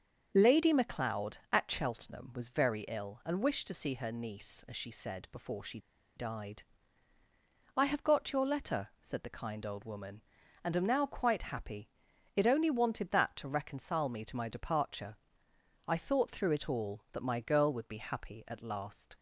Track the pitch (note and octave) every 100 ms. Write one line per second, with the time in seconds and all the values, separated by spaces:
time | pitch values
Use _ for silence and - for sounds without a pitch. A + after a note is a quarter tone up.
0 | _ _ _ G3 A3 D4+ D#4+ D4 A#3+ -
1 | B2+ G#2 G#2 - _ - - - C#3+ A2
2 | - - F2 B2 A#2+ - C3 G#2+ - A2
3 | G2+ G#2+ - F3+ C4 - - F#3+ D3 B2+
4 | A#2 A#2 A#2 G2+ - - - A2 A#2+ -
5 | A#2 F#2+ - - - G#2 - A2 _ _
6 | _ - A#2 A2 G#2 G#2 - _ _ _
7 | _ _ _ _ _ _ _ - C#4 C#4+
8 | - D4+ - C4+ C4+ C#4+ - A#2+ G2 _
9 | - B2 - - A2+ G#2+ G#2+ G2+ A2+ G#2
10 | G2+ G#2 _ _ _ - F3 E3+ F#3+ C4+
11 | C#4 - A#3+ A3 - B2+ - G#2 - _
12 | _ _ _ - G#3 D4 D#4+ A#3+ A#3 A3+
13 | G3 F#3 A#2+ - C#3 D3 - C#3 - E3
14 | C#3+ A#2 A2 B2 A#2 A2 - D#3 - -
15 | G2+ - _ _ _ _ _ _ - E3
16 | - C#4 A#3+ - F#3 D3+ - B2 G#2 G#2
17 | _ - B2+ A#2+ A#2 D3 D3 B2 - G#2+
18 | - C3+ - A2 - - A#2 G#2 G3 -
19 | - -